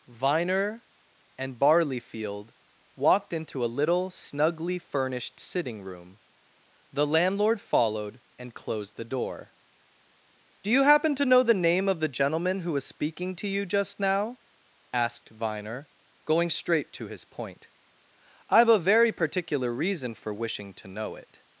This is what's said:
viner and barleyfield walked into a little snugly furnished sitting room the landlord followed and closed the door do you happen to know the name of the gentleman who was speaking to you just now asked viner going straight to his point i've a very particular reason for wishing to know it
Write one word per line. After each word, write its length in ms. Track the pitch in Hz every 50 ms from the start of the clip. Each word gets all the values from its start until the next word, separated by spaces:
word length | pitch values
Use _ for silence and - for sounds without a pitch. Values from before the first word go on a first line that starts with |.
| _
viner 760 | - 120 113 131 135 147 165 175 180 185 190 196 208 220 233 _ _ _ _ _ _ _ _ _ _ _
and 220 | - 131 135 127 113
barleyfield 880 | 139 147 160 170 165 143 131 120 - - - 110 107 101 101 104 104 113 _ _ _ _ _ _ _ _ _
walked 380 | - 131 151 180 202 202 _ 175
into 300 | 160 160 - - 135 120
a 120 | 117 117
little 340 | 131 147 156 175 180 185 190
snugly 720 | - - - - - 143 151 170 170 156 160 180 180 175
furnished 600 | - _ - 139 131 131 131 127 - - _ -
sitting 440 | - - - 180 160 127 113 104 95
room 340 | 95 92 87 87 90 95 _ _ _ _ _ _ _ _ _ _ _ _ _ _ _
the 140 | - 135 151
landlord 560 | 147 151 160 175 185 196 196 208 220 233 202
followed 580 | - - - 135 117 110 107 107 107 104 107 120 _ _ _ -
and 160 | 127 123 -
closed 420 | - - 131 113 107 104 101 -
the 80 | - 117
door 480 | 117 131 131 113 98 87 87 - _ _ _ _ _ _ _ _ _ _ _ _ _ _ _ _ _ _ _ _ _ _ _ -
do 80 | 202
you 120 | 233 269 269
happen 300 | 285 294 294 - 311 285
to 100 | - 285
know 180 | 254 254 254 254
the 100 | 220 220
name 340 | 190 175 170 170 185 196
of 120 | 196 185 160
the 80 | 156
gentleman 540 | 147 120 - 139 143 156 165 175 180 190 196
who 100 | 165 175
was 140 | 151 139 131
speaking 500 | - - _ 147 160 156 - 180 185 185
to 100 | - -
you 160 | 202 196 196 202
just 360 | 175 208 202 196 - - -
now 400 | 196 190 196 196 208 226 254 _ _ _ _ _ _ _ _ _ _ _
asked 380 | - 120 120 117 - - _ -
viner 600 | 113 110 113 110 107 107 104 107 117 135 151 _ _ _ _ _ _ _ _
going 240 | - 156 165 175 170
straight 420 | - - - - 170 156 131 _ -
to 140 | - 117
his 160 | 101 107 95 -
point 460 | _ - - 113 98 90 _ - _ _ _ _ _ _ _ _ _ _ _ _ _ _ _ _ -
i've 200 | 185 220 240 220
a 100 | 226 196
very 320 | 156 180 208 226 233 233
particular 600 | 202 - 165 147 - 180 170 - 151 135 127 120
reason 440 | 120 123 160 196 196 151 131 120 110
for 180 | - - 107 104
wishing 400 | 104 117 110 - - 101 98 92
to 140 | - -
know 260 | 98 95 104 107 95 87
it 280 | 78 - _ - - _ _ _ _